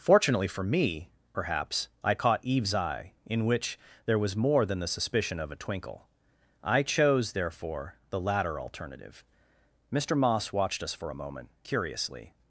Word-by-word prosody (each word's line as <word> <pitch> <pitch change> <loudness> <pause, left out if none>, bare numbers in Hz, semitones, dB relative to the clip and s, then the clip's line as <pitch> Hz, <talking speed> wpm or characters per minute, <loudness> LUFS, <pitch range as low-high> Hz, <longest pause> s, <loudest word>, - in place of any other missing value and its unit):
Fortunately 145 - +7
for 95 +1 -5
me, 95 - +1 0.2
perhaps, - - -1 0.2
I - - +4
caught - - +3
Eve's 125 -6 +1
eye, 95 -5 -2
in 115 0 0
which 120 +1 +1 0.3
there 110 -1 +4
was 105 -2 0
more 135 +3 +4
than 100 -2 -3
the 85 - -4
suspicion 85 0 0
of 75 -1 -6
a 70 - -12
twinkle. 95 -3 -8 0.6
I 135 - +4
chose, 140 -6 +4
therefore, 85 -3 -5
the 95 - -3
latter 95 -5 0
alternative. - - -12 0.7
Mister 145 +4 +1
Moss 120 -6 +3
watched 100 -1 0
us - - -3
for - - -7
a - - -11
moment 70 -3 -10
curiously. - - -3
105 Hz, 160 wpm, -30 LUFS, 90-125 Hz, 0.7 s, Fortunately